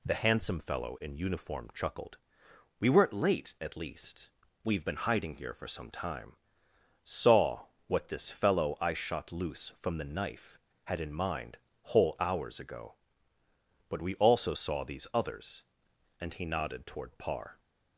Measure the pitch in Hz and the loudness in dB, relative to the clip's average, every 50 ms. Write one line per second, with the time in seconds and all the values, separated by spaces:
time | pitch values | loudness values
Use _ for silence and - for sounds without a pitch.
0 | _ - 85 - - 110 113 110 - - 95 80 - - 73 64 60 60 62 - | _ -2 -2 2 4 4 4 4 2 -2 -4 -4 -4 -4 -4 -4 -4 -6 -8 -8
1 | - 76 69 76 87 95 90 78 - - 76 67 58 - _ - - 78 - - | -8 -10 -6 -4 -2 -2 -2 -2 -4 -6 -6 -6 -8 -10 _ -4 -4 -4 -4 -6
2 | - - - _ _ _ _ _ - - - - _ _ _ _ - 123 139 196 | -12 -12 -14 _ _ _ _ _ -20 -20 -20 -20 _ _ _ _ 2 6 8 8
3 | 196 - 107 101 127 190 180 - - - - _ 78 80 - 85 85 69 - - | 6 6 2 0 2 2 2 0 -2 -10 -10 _ -8 -8 -6 -6 -8 -8 -8 -10
4 | - - - - - - _ _ _ _ _ _ _ 113 107 92 - 92 80 - | -12 -12 -12 -12 -14 -18 _ _ _ _ _ _ _ 0 0 0 0 -4 -4 -2
5 | - - 190 147 - 82 69 - 69 60 57 - 65 - - - 62 57 - - | 0 0 0 0 0 -4 -8 -8 -8 -10 -8 -8 -8 -8 -8 -8 -8 -12 -10 -6
6 | - 87 78 62 53 53 - _ _ _ _ _ _ _ _ _ _ _ _ _ | -6 -4 -6 -6 -10 -14 -20 _ _ _ _ _ _ _ _ _ _ _ _ _
7 | _ - - - - 120 113 104 82 67 60 - - _ _ _ _ - 90 85 | _ -4 -2 4 8 8 10 10 8 4 0 -6 -12 _ _ _ _ 0 0 0
8 | - - 78 69 - - - - - 101 95 90 78 73 73 - 85 85 85 - | 0 -2 -6 -4 -4 -6 -4 2 4 4 4 4 2 0 0 0 -2 -2 -2 -2
9 | - - - 76 - - 87 85 90 80 - - - - - - - 95 85 78 | -4 -4 -4 -4 -6 -6 -4 -4 -4 -4 -4 -6 -10 -10 -10 -6 -4 -4 -2 -2
10 | 73 69 76 92 101 80 58 - - - - - _ _ _ _ _ - 95 80 | -4 -4 -4 -4 -4 -4 -6 -10 -18 -20 -20 -20 _ _ _ _ _ -4 -4 -2
11 | 80 76 73 80 92 95 82 65 57 58 - - _ _ _ _ _ - - 113 | -2 -4 -2 -2 0 0 -2 -4 -6 -10 -16 -20 _ _ _ _ _ 4 6 6
12 | 92 78 - - 90 87 92 82 67 60 - - 65 - 64 58 58 55 - _ | 6 6 2 -2 0 0 0 -2 -2 -6 -8 -10 -10 -10 -10 -12 -12 -14 -18 _
13 | _ _ _ _ _ _ _ _ _ _ _ _ _ _ _ _ _ _ - 78 | _ _ _ _ _ _ _ _ _ _ _ _ _ _ _ _ _ _ -6 -4
14 | 82 92 95 - 104 113 120 - - 87 76 - - - 76 69 65 - 71 65 | -2 -4 2 6 8 8 8 6 2 -2 -2 -2 -2 -2 -2 -4 -4 -6 -6 -6
15 | - - - 117 - 67 58 53 - - - - _ _ _ _ _ _ _ _ | -6 -2 -2 -2 -2 -2 -6 -8 -12 -12 -12 -14 _ _ _ _ _ _ _ _
16 | _ _ _ _ 85 85 - - 90 80 80 80 78 73 65 67 69 - - 78 | _ _ _ _ -8 -8 -6 -6 -4 -2 0 -2 -2 -2 -4 -8 -10 -10 -10 -8
17 | 69 67 - _ - - 73 60 - - - _ _ _ _ _ _ _ _ | -10 -10 -12 _ -6 -4 -4 -4 -6 -12 -16 _ _ _ _ _ _ _ _